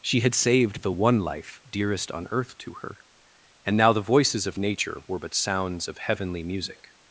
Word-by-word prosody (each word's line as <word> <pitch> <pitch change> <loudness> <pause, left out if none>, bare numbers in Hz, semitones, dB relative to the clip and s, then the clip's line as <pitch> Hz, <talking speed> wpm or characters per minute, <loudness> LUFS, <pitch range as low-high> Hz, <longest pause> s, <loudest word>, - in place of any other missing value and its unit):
She 125 -1 +2
had 125 0 +3
saved 120 -3 +4
the 95 - -2
one 110 +6 +3
life 90 - -8
dearest 100 -1 -2
on 85 +2 -9
earth 125 +2 -3
to - - -13
her, - - -12 0.7
and 100 +1 +1
now 110 +1 +7
the 110 - 0
voices 115 -1 +3
of 95 -1 -6
nature 100 0 -2
were - - -5
but - - -11
sounds 95 -3 -1
of - - -10
heavenly 90 -3 -4
music. 90 +1 -7
100 Hz, 195 wpm, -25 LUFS, 95-120 Hz, 0.7 s, now